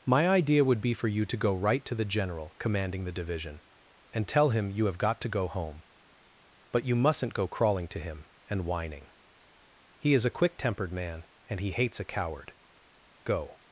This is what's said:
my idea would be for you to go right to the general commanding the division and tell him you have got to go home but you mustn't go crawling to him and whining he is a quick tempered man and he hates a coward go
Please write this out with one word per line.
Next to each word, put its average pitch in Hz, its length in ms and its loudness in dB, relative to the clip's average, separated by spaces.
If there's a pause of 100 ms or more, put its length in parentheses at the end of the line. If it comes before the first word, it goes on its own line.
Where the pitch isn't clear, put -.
my 139 220 4
idea 151 360 4
would 127 180 4
be 120 140 0
for 113 140 -2
you 104 180 0
to 113 100 -4
go 104 180 2
right 104 300 0
to - 100 -6
the 110 120 -2
general 90 520 -4
commanding 95 460 -2
the 90 80 -4
division 82 480 -6 (540)
and 107 120 0
tell 147 240 4
him 107 200 2
you 107 160 0
have 92 120 0
got 107 240 0
to 123 60 -4
go 98 200 0
home 80 340 -6 (920)
but 156 140 0
you 120 100 2
mustn't 127 380 2
go 95 140 0
crawling 98 420 0
to 82 100 -8
him 78 260 -10 (220)
and 95 180 -2
whining 82 420 -6 (920)
he 147 160 2
is 117 100 4
a 120 120 0
quick - 200 2
tempered 98 360 -2
man 85 320 -6 (260)
and 95 100 -4
he 98 120 -2
hates 117 280 -2
a 101 60 -4
coward 82 480 -6 (680)
go 82 340 -2 (140)